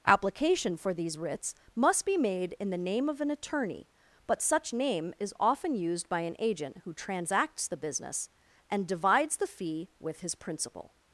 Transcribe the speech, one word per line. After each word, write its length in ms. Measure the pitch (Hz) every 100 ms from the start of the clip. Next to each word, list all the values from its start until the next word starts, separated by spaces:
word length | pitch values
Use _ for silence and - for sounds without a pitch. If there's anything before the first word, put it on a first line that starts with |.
Application 720 | - 202 196 - 311 370 208 165
for 160 | 196
these 240 | 175 165 151
writs 360 | 165 156 - - _
must 320 | - 285 - -
be 100 | 392
made 400 | 220 185 180 -
in 100 | 202
the 80 | 175
name 320 | 180 214 294
of 100 | 285
an 100 | 294
attorney, 600 | 294 - 294 214 - - _ _ _ -
but 140 | 226
such 300 | - 311 -
name 420 | 240 269 180 165 -
is 140 | 202 -
often 360 | 220 277 359 240
used 320 | 170 175 -
by 140 | 170
an 140 | 170 -
agent 420 | 226 175 139 -
who 100 | 175
transacts 760 | 156 - 185 170 196 294 - -
the 120 | 156
business, 520 | 156 139 131 - - _ _ _ _
and 160 | 208 180
divides 520 | 180 190 233 311 -
the 100 | 392
fee 420 | - 175 160 165 _
with 220 | 160 160
his 160 | 175
principal. 600 | - - 156 - 87 - _ _